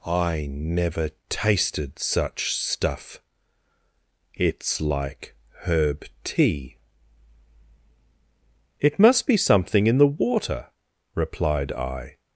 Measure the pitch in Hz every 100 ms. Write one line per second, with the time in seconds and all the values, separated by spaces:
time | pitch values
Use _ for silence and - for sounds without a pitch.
0 | - 87 87 82 71 71 80 85 87 82
1 | 80 _ _ - 110 101 - - 71 -
2 | - 87 71 - - - - - 80 67
3 | - - _ _ _ _ _ _ _ _
4 | _ _ _ - 90 - - - 78 71
5 | 69 - - _ _ - - 82 76 73
6 | - _ - - 135 76 65 _ _ _
7 | _ _ _ _ _ _ - _ _ _
8 | _ _ _ _ _ _ _ _ 147 -
9 | 220 262 - 113 - 101 90 104 107 127
10 | 143 151 233 240 - - - _ _ _
11 | _ - 80 - 80 73 71 62 64 65
12 | 65 - _